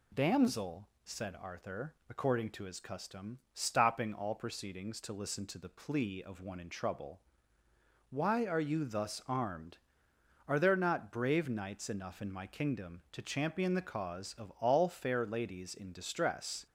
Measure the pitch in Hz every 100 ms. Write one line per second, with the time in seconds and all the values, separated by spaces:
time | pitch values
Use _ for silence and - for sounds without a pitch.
0 | _ - 151 269 247 113 95 85 104 _
1 | - - 104 87 92 90 101 95 151 _
2 | _ - 139 123 110 - 98 90 - 92
3 | - 95 101 127 _ - - 131 117 117
4 | 110 98 101 113 117 - 101 92 101 113
5 | - 101 101 - 98 92 90 - - 147
6 | 107 95 92 92 95 90 85 - 113 87
7 | 71 87 _ _ _ _ _ _ _ _
8 | _ 131 180 226 220 160 147 160 135 104
9 | 107 - - 131 113 82 82 - _ _
10 | _ _ _ _ - 143 185 190 180 160
11 | 110 117 123 160 147 110 98 104 - 104
12 | 92 - 101 92 92 - 147 110 90 85
13 | - - - 139 156 175 185 185 175 110
14 | 90 87 95 - 104 - 117 143 175 -
15 | 131 123 110 117 110 92 92 - 95 90
16 | - - 160 71 - - -